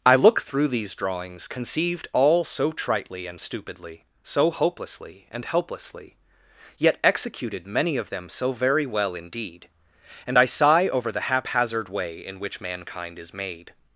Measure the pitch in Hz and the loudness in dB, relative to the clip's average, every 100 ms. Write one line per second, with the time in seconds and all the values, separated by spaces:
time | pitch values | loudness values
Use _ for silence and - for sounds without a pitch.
0 | 127 131 180 - - 139 147 123 104 - | 8 8 8 6 -4 0 0 0 -4 -4
1 | 95 90 90 90 - 127 120 165 175 175 | -4 -4 -6 -12 -10 -8 -4 -2 -2 -4
2 | - 127 139 175 170 - 151 156 - 107 | -2 4 6 4 0 -2 -2 -2 0 -2
3 | - 92 87 87 - 113 95 87 85 82 | -2 -10 -8 -10 -8 -8 -8 -12 -12 -14
4 | _ _ - 143 160 - 170 - 95 - | _ _ -4 2 2 4 0 0 -10 -10
5 | 82 92 _ 120 123 170 170 196 - 82 | -14 -16 _ -10 -2 -2 -2 -8 -8 -14
6 | 82 _ _ _ _ _ - _ 160 - | -16 _ _ _ _ _ -20 _ 2 4
7 | 165 202 - - 117 98 90 113 165 135 | 2 2 -8 -6 -6 -6 -4 -2 0 -2
8 | 107 95 90 - 127 120 127 147 143 107 | -4 -8 -8 -4 -4 0 0 2 0 0
9 | 98 87 85 117 101 87 - _ _ _ | -2 -4 -10 -8 -10 -12 -20 _ _ _
10 | - - - 127 127 - 147 165 190 131 | -20 -14 4 4 4 6 6 6 4 0
11 | 113 101 - 131 - 127 120 113 95 98 | -2 -4 -2 -2 0 0 0 -2 -4 -4
12 | 87 85 92 95 98 - 92 90 87 90 | -4 -8 -12 -8 -8 -6 -8 -8 -10 -10
13 | 85 85 82 95 98 85 85 _ _ | -10 -10 -12 -8 -8 -10 -16 _ _